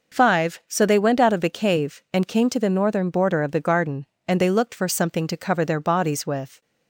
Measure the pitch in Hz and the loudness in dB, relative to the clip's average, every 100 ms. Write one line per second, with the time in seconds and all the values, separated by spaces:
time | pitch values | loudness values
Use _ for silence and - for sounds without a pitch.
0 | _ - 247 175 165 - _ - 208 208 | _ 2 4 4 0 -6 _ 0 2 4
1 | 208 247 233 196 165 - 214 170 143 - | 2 4 2 2 -2 -2 0 0 -2 -8
2 | _ 190 185 220 240 254 202 185 208 214 | _ -2 0 0 0 0 0 2 0 0
3 | 185 180 190 165 147 160 170 170 160 139 | -2 0 0 0 -2 -2 0 0 0 -6
4 | 139 _ - 185 180 196 240 - 180 - | -10 _ -4 0 2 2 -2 -4 -6 -2
5 | 170 170 160 170 - 170 160 156 151 175 | -2 -2 -6 -6 -4 -2 0 -2 0 0
6 | 165 143 - 139 135 - _ _ | 0 -4 -4 -6 -8 -16 _ _